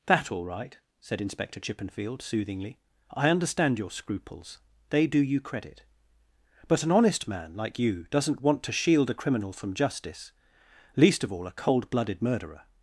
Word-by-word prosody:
"That - - +4
all 85 - -5
right," 90 0 -9 0.2
said 105 - -6
Inspector 100 - -6
Chippenfield 105 +6 -7
soothingly. 100 -2 -5 0.3
"I 145 +2 +4
understand 165 -5 +2
your 105 -5 -6
scruples. - - -9 0.3
They 150 +2 +4
do 150 -2 +3
you 140 0 +2
credit. - - -10 0.8
But 160 -1 +3
an 160 - +1
honest 210 -3 +5
man 85 -5 -8
like 110 +3 -6
you 110 -9 0
doesn't 145 -1 +1
want 145 +1 +3
to - - -5
shield 150 -6 +4
a 120 - -1
criminal 105 -9 -1
from 95 +1 -7
justice - - -3 0.6
least - - +7
of - - -3
all 90 -1 -7
a - - -9
cold 125 +5 +1
blooded 115 -7 -1
murderer." 110 -10 -3
120 Hz, 170 wpm, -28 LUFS, 100-145 Hz, 0.8 s, least